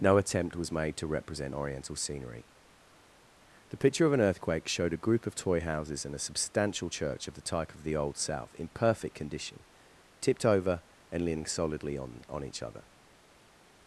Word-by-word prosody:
No 95 0 +9
attempt 90 -4 +2
was 85 -1 -3
made 80 -2 -1
to - - -3
represent 70 -4 -4
Oriental 70 -1 -5
scenery. 65 -4 -5 1.2
The - - -8
picture 140 +5 +6
of 145 - +5
an 135 - +6
earthquake 90 -5 +2
showed 85 -2 +2
a 80 - -4
group 115 0 +4
of 105 - -3
toy 90 -3 +2
houses 75 -3 -3
and 70 +1 -7
a 70 - -2
substantial 100 -4 +1
church - - -3
of - - -10
the - - -5
type - - -2
of - - -17
the 80 +1 -1
Old 70 -3 -1
South - - -2
in 85 - -8
perfect 115 +4 +2
condition, 75 -2 -7 0.6
tipped - - +3
over 95 -5 +5 0.3
and 85 +1 -1
leaning 80 -2 -2
solidly 75 -4 -1
on 65 -3 -10
on 75 -2 -6
each 65 - -7
other. - - -10
80 Hz, 180 wpm, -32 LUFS, 75-95 Hz, 1.2 s, No